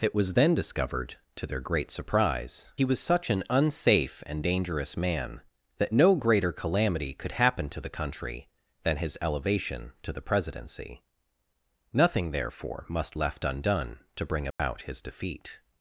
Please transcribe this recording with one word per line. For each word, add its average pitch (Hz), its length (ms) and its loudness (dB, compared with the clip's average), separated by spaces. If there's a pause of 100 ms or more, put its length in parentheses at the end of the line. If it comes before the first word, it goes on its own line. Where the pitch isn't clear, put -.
It 110 140 0
was 95 180 2
then 147 220 6
discovered, 65 600 -2 (180)
to - 100 -4
their 67 140 -4
great 76 320 0
surprise 73 840 0
he 135 100 2
was 131 160 2
such - 300 2
an 95 180 2
unsafe 123 800 4
and 76 160 -4
dangerous 87 560 0
man 71 420 -2 (380)
that 147 160 0
no 170 240 6
greater 107 340 4
calamity 85 640 0
could - 180 -8
happen 120 380 0
to - 120 -8
the 67 80 -8
country 60 600 -6 (340)
than 80 140 2
his 76 240 -2
elevation 73 720 -2 (100)
to - 80 -6
the 71 100 -6
Presidency. - 800 -4 (920)
Nothing, 110 400 2
therefore, 60 560 -6
must 82 260 -2
left 76 280 -2
undone 69 560 -2 (160)
to - 100 -4
bring 73 220 -2
about 67 360 -4
his - 180 -8
defeat. - 580 -8 (220)